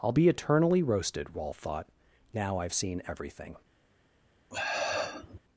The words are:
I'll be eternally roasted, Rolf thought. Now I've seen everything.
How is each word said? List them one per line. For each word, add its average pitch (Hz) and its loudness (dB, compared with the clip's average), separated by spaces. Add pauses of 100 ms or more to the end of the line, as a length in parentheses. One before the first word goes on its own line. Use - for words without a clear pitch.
I'll 110 2
be 156 8
eternally 170 4
roasted, 92 0
Rolf 76 -6
thought. 78 -6 (460)
Now 98 -2
I've 87 -4
seen 90 -4
everything. - -12 (2000)